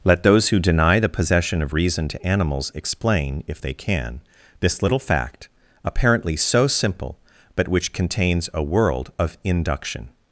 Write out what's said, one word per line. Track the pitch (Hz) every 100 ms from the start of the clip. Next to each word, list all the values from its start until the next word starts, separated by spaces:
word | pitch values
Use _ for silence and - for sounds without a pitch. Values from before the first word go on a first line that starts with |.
Let | 95 87
those | 104 107 -
who | 104
deny | 90 82 80 104
the | 110
possession | - 82 87 85 87
of | 73
reason | 76 87 85 76
to | - 90
animals | 98 82 69 67
explain, | 76 - - 113 98 69 71 -
if | 78
they | 71
can, | 67 - 87 58 64 _ _ - _
this | 90 -
little | 98 131
fact, | - 73 60 - - _ _ _
apparently | - - 123 117 85 78
so | - 120 139
simple, | - 107 87 67 - _ _ _ -
but | 87
which | 90 -
contains | - 87 - 90 87 82
a | 80
world | 73 95 104 64 65 -
of | 82 -
induction. | 98 87 78 69 - - 58 _ _